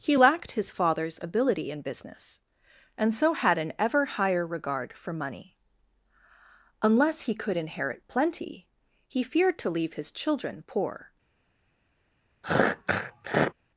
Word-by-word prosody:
He 295 -3 +3
lacked 270 +6 +6
his 210 -4 0
father's 160 -2 0
ability 220 - 0
in 145 0 -8
business, - - -4 0.6
and 220 +1 +2
so 310 +9 +3
had 175 - +4
an 160 0 -4
ever 280 +7 +3
higher 190 -7 0
regard 140 -6 -5
for 175 - -9
money; 160 +4 -8 1.2
unless 280 +9 +4
he 225 - 0
could 205 -4 -3
inherit 155 -4 -5
plenty, 310 +7 -2 0.4
he 255 - -2
feared 340 +8 +2
to - - -2
leave 165 -2 -2
his 150 0 -5
children 300 -4 -3
poor. - - -4
205 Hz, 120 wpm, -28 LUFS, 165-270 Hz, 1.2 s, lacked